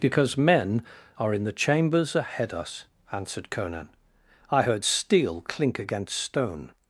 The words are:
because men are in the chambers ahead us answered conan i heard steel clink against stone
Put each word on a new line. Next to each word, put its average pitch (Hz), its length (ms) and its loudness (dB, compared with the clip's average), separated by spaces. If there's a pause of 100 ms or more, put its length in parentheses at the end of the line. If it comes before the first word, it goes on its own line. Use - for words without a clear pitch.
because 135 340 2
men 131 480 4 (360)
are 107 160 0
in 101 80 -2
the 104 100 -2
chambers 160 600 2
ahead 123 380 -2
us - 320 -10 (260)
answered 98 400 -8
conan 85 380 -6 (600)
i 135 140 4
heard 107 240 0
steel 104 580 0
clink - 380 -2
against 101 360 -6
stone 90 560 -4 (180)